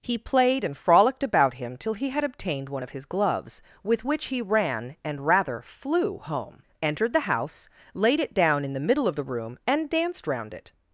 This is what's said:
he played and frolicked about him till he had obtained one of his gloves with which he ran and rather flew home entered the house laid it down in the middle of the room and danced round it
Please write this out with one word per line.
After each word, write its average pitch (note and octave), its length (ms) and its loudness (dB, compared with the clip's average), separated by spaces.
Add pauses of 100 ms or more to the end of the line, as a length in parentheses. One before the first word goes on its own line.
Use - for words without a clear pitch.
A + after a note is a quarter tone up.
he A#3+ 140 -2
played B3+ 460 2
and C#3+ 120 -4
frolicked G3+ 460 4
about D3+ 340 4
him B2 220 -8
till A3 160 -4
he A#3 160 -4
had C#4+ 140 -2
obtained D3 460 -6
one C3+ 140 -6
of B2+ 100 -10
his C3+ 140 -10
gloves F3 560 -2 (220)
with A3+ 200 0
which D4 220 -2
he B3+ 160 -4
ran D#3 640 -2
and C#3+ 220 -6
rather D#3+ 360 2
flew C#4 560 -2
home B2 460 -8 (180)
entered D#3+ 300 0
the - 100 0
house C#3 460 -4 (260)
laid A#3 260 2
it - 140 -4
down D3+ 300 4
in C#3 100 -4
the C3+ 60 -4
middle A#3+ 280 2
of D3+ 80 0
the C#3+ 80 -2
room B2 340 -6 (100)
and D4 220 0
danced E4+ 360 -2
round A2+ 280 -4
it - 180 -16 (220)